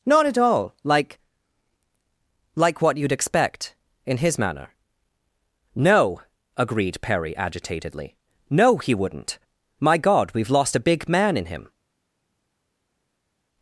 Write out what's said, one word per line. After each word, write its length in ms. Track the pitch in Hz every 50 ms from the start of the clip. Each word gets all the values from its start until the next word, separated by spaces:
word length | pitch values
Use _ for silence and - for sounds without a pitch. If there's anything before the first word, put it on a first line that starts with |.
| _
"Not 200 | 254 294 311 302
at 120 | 285 226
all 380 | 240 240 240 214 127 98 92 _ _ _
like 360 | 139 147 147 139 _ - _ _ _ _ _ _ _ _ _ _ _ _ _ _ _ _ _ _ _ _ _ _ _ _ _ _ _ _
like 260 | 151 165 170 160 -
what 160 | 165 160 131
you'd 140 | 151 143 135
expect, 640 | 139 - - - - 170 135 - - - - - _ _ _ _ _ _ _
in 120 | - 127
his 200 | 120 151 170 -
manner." 380 | - 110 92 78 69 67 - _ _ _ _ _ _ _ _ _ _ _ _ _ _ _ _ _ _ _ _ _
"No," 480 | 113 131 180 208 202 135 98 87 - - _ _ _ _ _ _
agreed 440 | - 123 113 117 110 98 90 85 -
Perry 340 | - - 107 90 82 78 78
agitatedly, 800 | - 95 87 - 87 - - 90 82 - 82 - 73 71 - _ _ _ _ _ _ _ _
"no, 280 | 135 165 226 254 233
he 160 | 143 - - 120
wouldn't. 460 | 95 95 92 - 69 - - - _ _ _ _ _ _ _ _ _
My 180 | 139 156 165
God, 340 | 165 135 190 202 147 101 82 -
we've 160 | 117 110 -
lost 260 | 135 143 139 - -
a 40 | 131
big 300 | 113 170 170 151 - -
man 280 | 165 180 208 214 170
in 100 | 110 85
him." 240 | 82 90 - - _ _ _ _ _ _ _ _ _ _ _ _ _ _ _ _ _ _ _ _ _ _ _ _ _ _ _ _ _ _ _ _ _ _ _ _ _ _ _